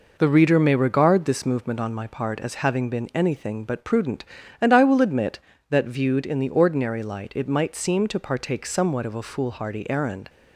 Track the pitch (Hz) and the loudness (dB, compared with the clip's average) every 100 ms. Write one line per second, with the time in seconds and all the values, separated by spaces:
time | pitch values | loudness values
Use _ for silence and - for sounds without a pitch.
0 | _ _ 156 151 160 165 151 135 131 139 | _ _ 4 6 6 6 4 4 2 4
1 | 156 190 147 131 131 123 - 117 113 113 | 4 4 2 -2 -2 -4 -4 -6 -4 -6
2 | 110 - 110 107 120 - 139 127 123 120 | -10 -6 -6 -4 -8 -2 -2 0 -2 -4
3 | 117 165 180 143 107 110 110 120 - 226 | -4 0 0 0 -6 -6 -6 -8 -2 -2
4 | 160 107 - - - - 233 247 269 262 | 0 -6 -10 -20 -20 -2 4 6 6 4
5 | 247 127 101 - _ _ _ 143 120 123 | 2 2 -2 -6 _ _ _ -2 0 -2
6 | 135 131 135 143 135 156 175 147 120 113 | 0 0 -2 -4 0 2 2 2 -2 -4
7 | 107 101 101 - 135 139 165 - - 185 | -6 -8 -8 -6 -2 0 -2 -4 -2 0
8 | 208 190 - 131 - 127 - - 185 131 | 0 -4 -4 -6 -4 -8 -4 -2 0 -2
9 | 113 110 113 - 127 107 107 95 - 139 | -4 -8 -8 -6 -6 -4 -8 -8 -4 -4
10 | 139 95 98 _ _ | -4 -6 -12 _ _